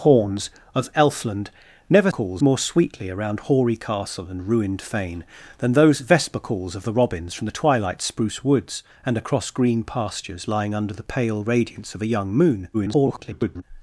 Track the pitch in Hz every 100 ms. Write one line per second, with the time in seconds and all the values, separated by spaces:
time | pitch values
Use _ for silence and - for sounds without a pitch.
0 | 156 127 101 101 - - - 131 - 156
1 | 147 - 117 101 101 _ - _ _ 190
2 | 190 - 95 90 139 131 - 170 175 -
3 | 95 92 107 107 - 135 120 113 - 101
4 | 95 - 92 92 92 117 98 95 - 110
5 | 90 85 - - - - 123 127 156 143
6 | 123 165 - 110 - 104 92 98 113 110
7 | 123 85 87 - 107 - 156 127 98 90
8 | - - 110 - 135 135 - - _ -
9 | - 113 - 131 - - 123 113 107 131
10 | 104 - - 87 - 107 104 104 104 95
11 | - - 113 107 104 120 110 - 104 90
12 | 110 113 98 113 175 104 92 110 101 143
13 | 135 - - 90 107 87 - -